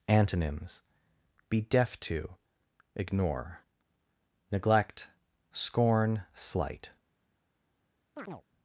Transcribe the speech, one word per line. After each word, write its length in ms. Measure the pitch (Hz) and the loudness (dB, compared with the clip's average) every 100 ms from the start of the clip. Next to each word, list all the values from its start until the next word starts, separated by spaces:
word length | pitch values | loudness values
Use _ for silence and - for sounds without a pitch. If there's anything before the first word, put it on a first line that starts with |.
| - | 4
Antonyms: 720 | 107 104 90 78 71 90 - _ _ _ _ _ _ _ | 4 4 0 -2 -4 -12 -16 _ _ _ _ _ _ _
be 140 | 113 | -2
deaf 380 | 110 127 123 - | 2 2 2 -4
to, 360 | - 80 - - _ _ _ _ _ | -6 -6 -6 -16 _ _ _ _ _
ignore, 640 | - 90 98 90 67 80 - _ _ _ _ _ _ _ _ _ | -8 -2 0 0 -2 -8 -16 _ _ _ _ _ _ _ _ _
neglect, 600 | 101 107 107 101 - - _ _ _ _ | -2 4 4 4 -10 -16 _ _ _ _
scorn, 720 | - - - 117 110 110 110 - | -8 -2 2 4 4 2 -2 -6
slight. 600 | - - 90 71 - - _ _ _ _ _ _ _ _ _ _ _ _ 302 208 120 _ _ | -10 -4 -4 -4 -8 -16 _ _ _ _ _ _ _ _ _ _ _ _ -16 -14 -14 _ _